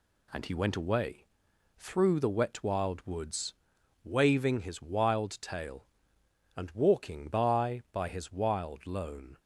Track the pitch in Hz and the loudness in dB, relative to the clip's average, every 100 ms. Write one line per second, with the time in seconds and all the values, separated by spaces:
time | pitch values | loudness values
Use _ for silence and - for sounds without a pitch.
0 | _ _ _ 71 - 85 101 98 85 113 | _ _ _ -10 -6 0 0 0 0 0
1 | 73 - _ _ _ _ _ _ - 185 | 0 -8 _ _ _ _ _ _ -6 2
2 | 190 165 123 101 120 - 107 98 95 87 | 4 4 2 2 0 0 0 2 0 -2
3 | - 85 78 - - _ _ _ _ _ | -6 -6 -6 -6 -8 _ _ _ _ _
4 | - 117 143 139 131 127 90 85 80 101 | -4 4 6 6 2 0 -4 -10 -2 2
5 | 113 110 107 - - 90 76 65 _ _ | 4 2 -2 -8 -8 -6 -6 -10 _ _
6 | _ _ _ _ _ - 90 95 160 185 | _ _ _ _ _ -10 -8 2 4 4
7 | - 76 73 110 120 117 120 120 - 101 | 0 -10 -2 2 4 4 2 -4 -6 -4
8 | 87 92 80 92 110 101 80 76 90 95 | -4 -6 -8 -2 0 0 -2 -10 -6 -6
9 | 80 71 65 69 | -6 -8 -14 -20